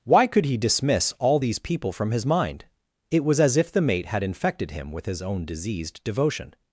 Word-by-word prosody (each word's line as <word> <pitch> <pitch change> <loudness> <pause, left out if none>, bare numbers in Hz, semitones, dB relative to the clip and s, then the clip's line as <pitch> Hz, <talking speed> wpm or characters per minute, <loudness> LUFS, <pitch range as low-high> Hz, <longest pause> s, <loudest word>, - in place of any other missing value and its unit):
Why - - +7
could 220 -7 +2
he 135 -4 -1
dismiss 120 +5 +2
all 150 - +4
these 125 -7 -1
people 165 - -4
from 105 +4 -4
his 120 0 -1
mind? 165 +5 0 0.5
It 165 -2 +2
was 150 0 +3
as 145 -3 +5
if 170 +1 +3
the 200 - +2
mate 100 - +1
had 100 +3 -3
infected 95 -5 -3
him 75 -2 -10
with 80 +1 -10
his 95 -2 -5
own 95 -2 -5
diseased 85 0 -7
devotion. 140 +7 -2
115 Hz, 215 wpm, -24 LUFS, 90-150 Hz, 0.5 s, Why